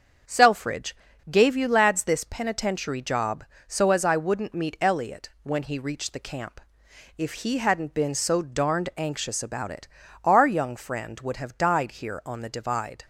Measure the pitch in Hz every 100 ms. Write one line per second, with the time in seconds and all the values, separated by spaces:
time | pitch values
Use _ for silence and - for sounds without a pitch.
0 | _ _ _ - 240 208 - - - -
1 | - _ - 196 254 262 254 226 214 190
2 | - 160 - - 226 220 208 190 - 131
3 | 127 123 110 110 - - - - 196 185
4 | 180 160 160 202 214 170 160 - 190 170
5 | 113 - - _ 143 151 143 143 135 147
6 | - 139 - 135 113 - _ _ _ -
7 | - - 160 - 226 254 226 180 151 -
8 | 143 143 - 170 151 123 143 165 175 -
9 | 156 143 - - 117 120 104 78 - -
10 | - - - 202 285 170 131 123 - 120
11 | 113 113 127 127 127 - 170 165 123 -
12 | 117 98 - 117 113 117 117 120 107 135